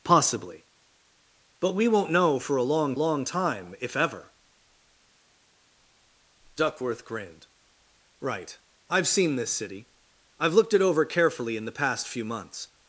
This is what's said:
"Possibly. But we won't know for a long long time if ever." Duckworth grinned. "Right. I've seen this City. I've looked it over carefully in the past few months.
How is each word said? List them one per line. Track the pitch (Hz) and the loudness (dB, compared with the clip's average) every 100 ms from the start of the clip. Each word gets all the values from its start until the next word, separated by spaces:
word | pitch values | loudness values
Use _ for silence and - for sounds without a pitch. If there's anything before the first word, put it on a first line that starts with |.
"Possibly. | - 170 131 110 90 82 _ _ _ _ _ _ _ _ _ _ | 6 6 6 -2 -8 -18 _ _ _ _ _ _ _ _ _ _
But | 185 | -4
we | 185 233 | 0 2
won't | 214 160 | 2 2
know | 175 175 135 | 4 4 2
for | - 135 | 0 0
a | |
long | 123 156 147 | 2 0 0
long | 131 160 151 | 0 0 0
time | 127 180 180 107 90 98 | -4 -2 -2 -4 -10 -10
if | 123 135 | -8 -2
ever." | 156 98 - _ _ _ _ _ _ _ _ _ _ _ _ _ _ _ _ _ _ _ _ _ - - | -2 -4 -16 _ _ _ _ _ _ _ _ _ _ _ _ _ _ _ _ _ _ _ _ _ -20 -4
Duckworth | 156 - 127 113 - | -4 -2 -6 -6 -8
grinned. | 113 95 80 - _ _ _ _ _ _ _ | -12 -12 -20 -20 _ _ _ _ _ _ _
"Right. | 135 104 87 - _ _ _ | -6 -6 -10 -18 _ _ _
I've | 180 170 | 0 2
seen | - 175 131 | 2 2 0
this | 113 | -2
City. | - 101 95 - _ _ _ _ _ | -4 -6 -10 -18 _ _ _ _ _
I've | 160 | 2
looked | 185 220 | 4 4
it | 202 | 4
over | 190 156 | 4 2
carefully | 151 175 165 - 117 110 | 2 2 2 2 -6 -4
in | |
the | 110 | -6
past | - 139 117 - | -4 -2 -2 -6
few | 123 | -6
months. | 110 113 82 - - _ | -6 -8 -10 -14 -16 _